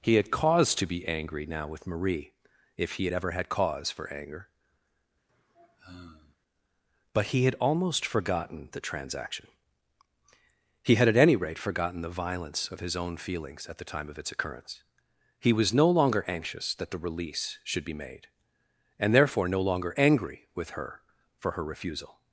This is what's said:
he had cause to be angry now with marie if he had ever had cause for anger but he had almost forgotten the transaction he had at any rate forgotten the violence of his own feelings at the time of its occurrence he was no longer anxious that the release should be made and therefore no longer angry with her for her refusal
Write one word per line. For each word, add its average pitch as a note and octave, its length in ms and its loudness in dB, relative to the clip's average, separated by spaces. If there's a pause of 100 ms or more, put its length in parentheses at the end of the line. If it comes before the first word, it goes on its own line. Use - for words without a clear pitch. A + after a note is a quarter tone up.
he A2+ 140 4
had G#2 160 2
cause D#3+ 440 4
to F#2+ 120 -2
be F2 200 -4
angry D#2 380 -4
now D#2 220 -6
with D#2 180 -12
marie F2 480 -2 (440)
if F2 160 -2
he F#2+ 140 -2
had F2+ 100 0
ever F2+ 160 -2
had F2+ 180 -4
cause D2+ 420 0
for - 220 -10
anger D2 360 -10 (2750)
but G#2 140 2
he B2+ 180 2
had B2+ 140 4
almost D#3+ 460 2
forgotten E2+ 640 -2
the - 80 -8
transaction C#2 640 -8 (1400)
he A#2 140 6
had A#2 120 6
at A2 100 4
any D3 180 8
rate E2 240 -6
forgotten F2 420 -4
the E2 80 -6
violence F2 600 -6
of F2 80 -12
his F2+ 160 -4
own F2 220 -4
feelings D#2+ 500 -8
at E2 100 -12
the - 60 -12
time D2+ 260 -8
of D2 80 -12
its - 140 -10
occurrence - 500 -10 (580)
he A#2+ 140 4
was G#2+ 180 2
no D3 160 6
longer C#3 380 2
anxious - 480 -6
that - 160 -8
the F2+ 80 -6
release E2 680 -6
should D#2+ 200 -4
be D#2 100 -8
made C#2+ 320 -12 (720)
and G#2 160 4
therefore B2 340 6
no F#2+ 140 2
longer F2+ 360 0
angry C#3 580 4
with E2+ 160 -6
her - 300 -8 (360)
for F2+ 140 -2
her E2 140 -6
refusal D2+ 540 -8 (140)